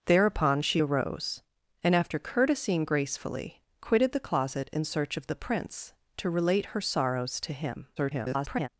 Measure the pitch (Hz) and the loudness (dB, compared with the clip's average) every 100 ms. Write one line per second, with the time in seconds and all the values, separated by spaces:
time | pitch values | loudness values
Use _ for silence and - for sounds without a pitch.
0 | - 175 208 202 147 139 147 165 147 143 | 6 6 6 4 2 2 2 0 2 2
1 | - - - - _ _ _ _ 175 175 | 0 -6 -8 -10 _ _ _ _ 4 4
2 | 170 151 - - 269 285 - 170 151 147 | 2 -4 -2 2 2 2 0 0 2 0
3 | 139 - - 123 - - _ _ - 220 | 0 -4 -6 -6 -8 -14 _ _ 0 2
4 | 262 269 - 151 135 143 135 156 156 156 | 4 0 -2 0 0 -4 -4 -4 -2 -2
5 | 147 - - 156 - 220 - - - _ | -2 -4 -6 -8 -2 -4 -4 -12 -16 _
6 | _ - 180 170 175 196 - 214 - 160 | _ -6 -2 0 2 2 0 -4 -2 0
7 | 131 127 123 - - 139 147 - - - | 0 0 -2 -6 -8 -6 -6 -6 -10 -4
8 | 139 139 113 135 143 254 131 | -2 -2 -2 -2 -2 -4 -4